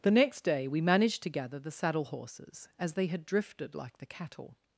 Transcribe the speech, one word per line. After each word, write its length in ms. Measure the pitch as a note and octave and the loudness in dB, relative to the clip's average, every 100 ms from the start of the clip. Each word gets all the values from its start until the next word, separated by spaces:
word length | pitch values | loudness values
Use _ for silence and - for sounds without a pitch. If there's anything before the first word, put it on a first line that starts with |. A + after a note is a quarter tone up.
The 60 | G3+ | 6
next 340 | A3 C#4 - | 6 4 2
day 240 | F#3 C#3+ C3+ | 0 0 0
we 140 | D3+ | 0
managed 400 | E3+ F#3+ A3+ - | 4 6 4 0
to 60 | E3+ | -4
gather 300 | D3 B2+ C#3+ | -6 -6 -10
the 100 | D3+ | -10
saddle 360 | - E3+ D#3 | -4 0 0
horses, 640 | C#3 C3 A#2+ - - - - - | -2 -6 -10 -14 -18 -18 -20 -6
as 140 | E3+ | -4
they 140 | D#3 F#3 | -2 -2
had 180 | F3 | -4
drifted 500 | D#3 G3+ G#3 - D#3+ | -2 -2 -2 -10 -10
like 220 | D3 B2+ _ | -8 -10 _
the 80 | |
cattle. 520 | C#3 - E3 - - - _ | -16 -12 -12 -12 -16 -18 _